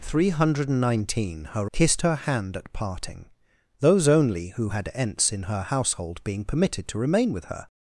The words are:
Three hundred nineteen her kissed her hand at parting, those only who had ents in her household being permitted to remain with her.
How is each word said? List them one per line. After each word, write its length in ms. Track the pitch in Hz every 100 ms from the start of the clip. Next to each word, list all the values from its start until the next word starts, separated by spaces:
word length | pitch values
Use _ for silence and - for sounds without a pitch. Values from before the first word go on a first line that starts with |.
Three 280 | - 151 190
hundred 380 | 156 156 147 139
nineteen 760 | 131 123 117 104 - 98 80 76
her 180 | 110 101
kissed 300 | - 160 -
her 120 | 170
hand 400 | 156 - 127 95
at 160 | 92 -
parting, 580 | - 104 92 - 82 85 _ _ _ _ _
those 260 | 143 196 147
only 420 | 156 135 87 87
who 200 | 107 107
had 240 | 104 90
ents 400 | - 120 - -
in 100 | 101
her 200 | 92 104
household 580 | 98 135 120 - 85 85
being 220 | - 101
permitted 420 | 101 143 117 - -
to 100 | 104
remain 340 | 131 190 247
with 120 | 98
her. 240 | - 87 - _